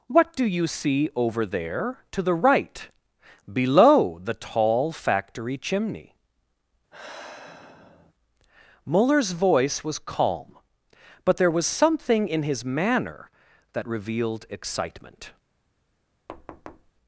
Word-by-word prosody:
What 330 +5 +4
do 260 - 0
you 175 -6 0
see 150 -1 -1
over 115 -2 -1
there 105 - -5
to 195 - -3
the 180 -1 +1
right, 260 +11 +2 0.6
below 130 - +6
the 115 +4 -5
tall 115 +10 0
factory 115 +1 -3
chimney?" 195 - -5 2.7
Muller's 230 - +3
voice 170 -7 +2
was 155 -6 -5
calm, - - -3 0.7
but 185 -2 +2
there 180 -1 +3
was 170 -1 0
something 250 - +2
in 160 -1 -2
his 140 -5 -4
manner 190 - -2 0.4
that - - -6
revealed 115 0 -5
excitement. - - -9
155 Hz, 100 wpm, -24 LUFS, -, 2.7 s, below